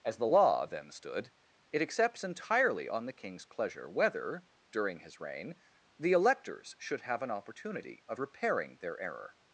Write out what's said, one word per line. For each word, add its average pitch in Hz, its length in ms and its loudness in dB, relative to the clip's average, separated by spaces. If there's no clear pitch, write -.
As 117 140 -2
the 113 100 2
law 113 380 8
then 76 260 -10
stood, 82 400 -6
it 151 100 2
accepts 226 420 0
entirely 180 680 0
on 113 160 -2
the 131 80 -8
King's 92 320 -12
pleasure 78 440 -4
whether, 139 580 0
during 98 280 0
his - 200 -20
reign, 78 360 -8
the 165 120 2
electors 185 680 2
should - 220 -4
have 120 200 -2
an 127 100 -4
opportunity 113 760 -8
of 117 120 -6
repairing 123 600 -2
their 87 200 -6
error. 62 360 -8